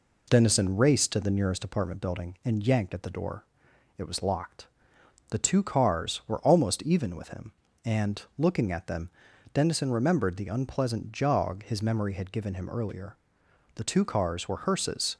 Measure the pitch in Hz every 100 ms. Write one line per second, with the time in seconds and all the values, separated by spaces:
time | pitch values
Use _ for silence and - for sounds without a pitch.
0 | _ _ _ 123 113 - 95 95 143 131
1 | - 107 98 98 98 92 - 107 90 92
2 | 95 87 87 92 127 107 104 127 92 92
3 | 90 90 90 95 _ _ _ _ _ -
4 | 85 90 95 90 92 - - _ _ _
5 | _ _ _ 110 - 190 196 139 117 82
6 | - - - 110 - 170 110 - 151 180
7 | 104 82 - - 110 _ _ _ 117 107
8 | 104 101 - - 165 175 107 85 - 87
9 | 82 _ - _ - - 165 156 135 117
10 | 139 175 95 92 95 117 135 - 127 113
11 | 110 - 139 120 92 95 - 104 110 113
12 | 101 95 92 113 104 92 90 120 104 92
13 | 95 - _ _ _ _ _ - - 185
14 | 202 110 87 87 - 95 - 190 - -
15 | -